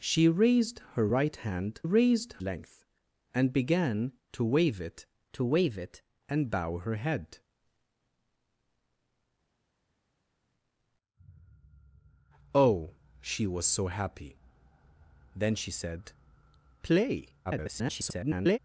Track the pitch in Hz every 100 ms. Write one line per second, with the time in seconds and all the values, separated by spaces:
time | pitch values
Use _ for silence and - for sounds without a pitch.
0 | - 160 165 165 233 247 226 - - -
1 | 104 123 151 - 107 90 - 107 165 214
2 | 247 233 - - 95 87 - - _ _
3 | _ _ _ 123 131 131 123 175 156 107
4 | 127 _ _ - 113 143 170 98 82 -
5 | - _ _ - 123 156 175 101 90 -
6 | _ _ - 147 131 101 82 85 92 110
7 | 139 113 80 - _ _ _ _ _ _
8 | _ _ _ _ _ _ _ _ _ _
9 | _ _ _ _ _ _ _ _ _ _
10 | _ _ _ _ _ _ _ _ _ _
11 | _ _ 92 - - - - - - -
12 | - _ _ _ - 139 135 95 80 -
13 | _ - - - 104 87 - - 92 98
14 | 95 - 71 - - _ _ _ _ _
15 | - - - 95 107 107 - - 85 82
16 | - - _ - _ _ _ _ - 170
17 | 262 92 - _ - - 156 - 117 -
18 | - 90 127 180 160 214